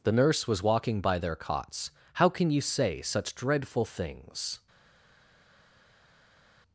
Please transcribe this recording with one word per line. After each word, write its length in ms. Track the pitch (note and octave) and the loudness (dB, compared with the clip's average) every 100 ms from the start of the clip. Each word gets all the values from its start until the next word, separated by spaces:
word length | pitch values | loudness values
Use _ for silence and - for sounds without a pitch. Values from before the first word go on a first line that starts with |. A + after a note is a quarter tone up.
The 80 | - | 2
nurse 360 | A2+ C#3+ D#3 - | 4 4 2 0
was 160 | G2 | 0
walking 360 | G#2 A2+ - G#2+ | 2 2 2 0
by 200 | F#2+ F2+ | 0 0
their 160 | F2 | -2
cots. 560 | D#2+ - D2 - - - _ - | -4 -4 -4 -4 -12 -12 _ -14
"How 140 | - F3 | 2 2
can 220 | - E3+ | 4 2
you 100 | D3 | 2
say 440 | - - A2+ C#2 | 0 0 0 -2
such 320 | - G#2+ - | -4 -4 -4
dreadful 500 | - B2+ D3 C3 - | -6 -2 -2 -2 -2
things?" 760 | A2 - E2 B1+ - - - - _ _ _ _ _ _ _ _ _ _ _ _ _ _ _ _ _ _ _ _ _ | -2 -4 -6 -8 -14 -10 -10 -10 _ _ _ _ _ _ _ _ _ _ _ _ _ _ _ _ _ _ _ _ _